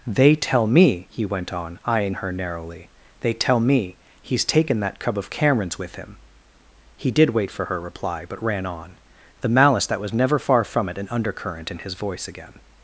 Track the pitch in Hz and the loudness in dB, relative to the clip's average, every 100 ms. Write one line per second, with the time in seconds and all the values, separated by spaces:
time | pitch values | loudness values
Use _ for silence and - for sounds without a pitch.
0 | - 104 135 156 - 127 110 135 180 90 | -2 4 6 6 2 2 4 6 6 4
1 | - - 101 98 87 90 85 85 - 113 | -8 -6 -2 -2 -4 -6 -8 -8 -2 0
2 | 101 92 95 92 90 85 82 85 90 _ | 0 -4 -6 -6 -6 -6 -10 -14 -18 _
3 | - _ 120 113 - 123 120 135 90 - | -20 _ -4 -2 2 2 4 2 0 -10
4 | _ _ - 123 - 156 160 113 101 - | _ _ -4 -2 2 2 2 0 -2 -2
5 | - 101 - - 151 127 92 - 90 - | -2 -2 -6 0 2 2 -2 -6 -10 -10
6 | 92 101 - _ _ _ _ _ - - | -14 -18 -20 _ _ _ _ _ -20 -4
7 | 131 117 156 110 98 - 92 90 87 - | 0 4 4 4 -2 -4 -4 -4 -6 -6
8 | 92 85 82 95 110 101 95 85 82 90 | -6 -6 -8 -4 -2 -2 -4 -8 -12 -20
9 | _ - - _ 113 123 143 110 - 101 | _ -20 -20 _ 2 6 6 4 0 -4
10 | 101 113 131 143 - 123 107 - 95 92 | -2 0 2 0 4 2 2 -2 -2 -6
11 | 101 120 107 - 101 82 82 87 95 90 | -4 -2 -4 -4 -8 -8 -10 -10 -10 -6
12 | 104 90 - 90 82 - - _ | -6 -6 -10 -12 -18 -20 -20 _